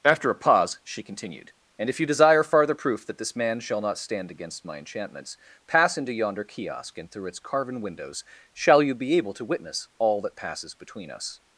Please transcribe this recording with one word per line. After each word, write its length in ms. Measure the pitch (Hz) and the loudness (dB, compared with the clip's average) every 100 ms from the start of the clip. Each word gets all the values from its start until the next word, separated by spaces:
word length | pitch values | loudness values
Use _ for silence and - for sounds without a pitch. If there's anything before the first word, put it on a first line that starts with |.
After 280 | 143 156 131 | 6 4 2
a 40 | |
pause 440 | - 151 107 87 - | 2 6 6 4 -4
she 200 | - - | -12 -14
continued: 500 | - 101 101 78 - _ _ - | -12 -12 -12 -14 -20 _ _ -6
"And 100 | 113 | -6
if 120 | 131 | -2
you 80 | 151 | -2
desire 340 | 143 156 156 | 6 8 8
farther 320 | 151 156 147 | 6 4 4
proof 340 | 147 143 107 - | 0 -2 -2 -6
that 100 | 101 | -8
this 180 | 110 | -8
man 240 | 120 117 117 | -2 -2 -2
shall 220 | - 110 | -4 -4
not 160 | 104 101 | -2 -4
stand 340 | - 104 87 | -6 -6 -8
against 320 | 85 85 - | -12 -12 -12
my 140 | 87 73 | -12 -12
enchantments, 600 | 76 110 101 71 67 - - - - | -10 -10 -10 -12 -16 -20 -20 -20 2
pass 300 | 165 175 - | 4 4 0
into 160 | 127 | -6
yonder 320 | 113 107 101 | -2 -2 -2
kiosk 520 | 101 - 90 64 - - | -10 -10 -8 -10 -12 -14
and 140 | 85 | -14
through 160 | 107 92 | -10 -10
its 140 | 87 | -12
carven 400 | - 139 127 127 | -6 -4 -4 -8
windows 420 | 104 80 69 73 - - _ | -8 -10 -12 -12 -16 -20 _
shall 280 | - - 147 | 0 6 8
you 140 | 143 | 6
be 220 | 123 127 175 | -2 0 0
able 160 | 104 | 0
to 100 | - | -10
witness 460 | 113 170 80 - - _ | -4 -4 -4 -12 -12 _
all 220 | 113 104 | 2 2
that 160 | 98 - | -4 -8
passes 360 | 87 78 76 | -10 -10 -14
between 380 | - - 113 80 | -18 -18 -14 -14
us." 300 | 60 - - _ | -12 -14 -16 _